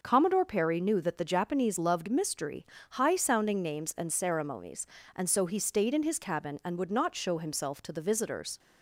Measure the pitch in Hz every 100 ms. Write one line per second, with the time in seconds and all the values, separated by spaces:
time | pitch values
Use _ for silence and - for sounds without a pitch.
0 | - 247 349 381 359 202 160 170 185 214
1 | 165 - 170 180 208 285 233 175 170 175
2 | 170 269 403 - 147 127 - - - -
3 | 277 359 - 226 214 202 170 151 160 -
4 | 170 - 180 165 147 117 87 69 - -
5 | - - 180 202 180 202 - 214 214 294
6 | 302 320 - 156 147 143 180 175 180 214
7 | 349 - - 165 160 143 143 143 - 160
8 | 160 220 185 104 - - _ _